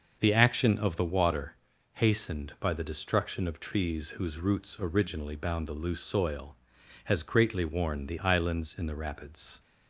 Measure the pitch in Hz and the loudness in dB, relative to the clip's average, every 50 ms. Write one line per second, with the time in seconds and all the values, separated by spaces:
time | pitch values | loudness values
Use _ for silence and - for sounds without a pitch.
0 | _ _ _ _ - 107 104 113 120 120 - - - 117 101 95 107 98 82 - | _ _ _ _ 2 4 6 6 6 6 4 4 4 4 4 4 2 0 0 0
1 | 92 82 87 92 87 85 78 73 69 - - _ _ _ _ _ _ _ _ - | -2 0 4 4 4 4 4 0 -4 -6 -14 _ _ _ _ _ _ _ _ 2
2 | 117 110 104 - - - 82 73 71 73 - _ - 92 82 78 80 85 80 - | 4 4 4 2 -2 -4 -6 -6 -6 -8 -10 _ -2 -2 -2 -2 -4 -6 -6 -8
3 | - - - 104 - - - - 92 85 80 - - - - 104 92 85 80 78 | -4 0 0 0 0 0 -4 -2 -2 -2 -4 -6 -10 -4 -2 0 0 0 -2 -4
4 | 76 - - - 95 85 76 82 85 98 101 90 - - - - 101 85 80 104 | -6 -8 -6 -4 -4 -4 -4 -2 0 2 0 0 -2 -10 -8 -6 -6 0 2 2
5 | 104 87 - 78 73 73 76 76 76 87 85 82 80 78 76 76 82 87 85 - | 2 2 -2 -6 -6 -6 -6 -4 -4 -2 -2 -2 -2 -4 -6 -4 -4 -4 -4 -4
6 | - - - 104 90 80 73 69 69 71 - _ _ _ _ _ - - - - | -6 -2 0 0 0 0 -2 -6 -10 -14 -18 _ _ _ _ _ -20 -20 -20 -18
7 | _ - 107 82 78 - - 117 113 110 - 95 85 80 78 87 87 80 76 71 | _ 0 0 0 0 2 4 4 4 4 2 -2 -2 -2 0 0 0 0 -2 -4
8 | 69 69 85 78 95 92 92 87 85 87 85 82 80 - - - 87 76 76 73 | -4 -6 -6 -2 2 4 4 4 4 0 0 -2 -4 -4 -6 -4 -4 -4 -4 -4
9 | 78 76 76 - 76 71 76 - - - - - _ _ _ _ _ | -6 -6 -6 -8 -12 -14 -10 -8 -8 -8 -8 -12 _ _ _ _ _